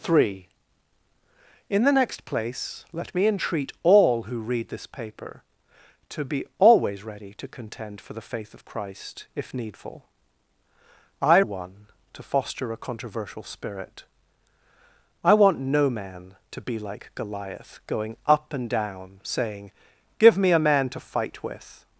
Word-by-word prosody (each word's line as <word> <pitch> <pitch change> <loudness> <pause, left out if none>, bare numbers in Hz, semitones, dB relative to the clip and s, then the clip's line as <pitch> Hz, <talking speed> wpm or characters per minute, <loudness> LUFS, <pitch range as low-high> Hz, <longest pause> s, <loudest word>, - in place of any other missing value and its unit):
Three, 100 - +2 1.2
In 200 +2 +2
the 280 - +6
next 265 -3 +1
place, 115 +3 -5
let 170 +1 -8
me 190 +3 +3
entreat 175 -9 -1
all 170 - +7
who 120 +1 -6
read 115 +1 -4
this - - -9
paper 110 -5 -12 0.7
to 150 - -5
be 140 0 -3
always 190 - +6
ready 105 -2 -12
to 135 - -9
contend 110 -4 -11
for - - -13
the 110 - -9
faith 110 -1 -9
of - - -23
Christ, 100 -3 -10
if - - -7
needful. 115 -5 -9 1.2
I - - +8
one 95 +1 -4 0.3
to - - -13
foster 120 -3 -3
a 115 - -7
controversial 115 -4 -8
spirit. 95 -2 -10 1.2
I 185 +5 +8
want 205 -2 +6
no 140 +1 +2
man 95 -5 -9 0.2
to - - -9
be 120 -3 -5
like 105 -1 -10
Goliath, 100 -2 -9
going 110 +1 -4
up 150 0 +4
and 125 -4 -4
down, 95 -3 -4
saying," 100 -5 -4 0.5
Give 225 -2 +10
me 190 -2 +4
a 165 - +6
man 145 -4 +3
to - - -9
fight - - -5
with." - - -11
115 Hz, 145 wpm, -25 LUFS, 105-150 Hz, 1.2 s, Give